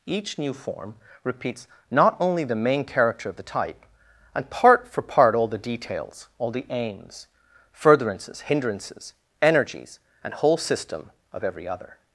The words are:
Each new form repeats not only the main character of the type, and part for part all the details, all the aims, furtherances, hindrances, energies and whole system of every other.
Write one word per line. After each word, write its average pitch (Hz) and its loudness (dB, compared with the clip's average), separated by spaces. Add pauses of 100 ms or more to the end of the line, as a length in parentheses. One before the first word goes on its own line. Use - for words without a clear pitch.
Each 202 -6
new 143 -4
form 107 -12 (280)
repeats 123 -8 (220)
not 170 4
only 180 0
the 120 -2
main 127 0
character 117 0
of 90 -12
the 101 -16
type, 95 -8 (480)
and - -6
part - 6
for - -4
part 113 4
all 113 2
the 107 -6
details, 98 -8 (100)
all 117 -4
the 127 -8
aims, 107 -8 (440)
furtherances, 131 2
hindrances, 123 -6 (280)
energies 147 2 (240)
and - -8
whole 160 2
system - -6 (200)
of 95 -8
every 87 -6
other. 90 -10 (160)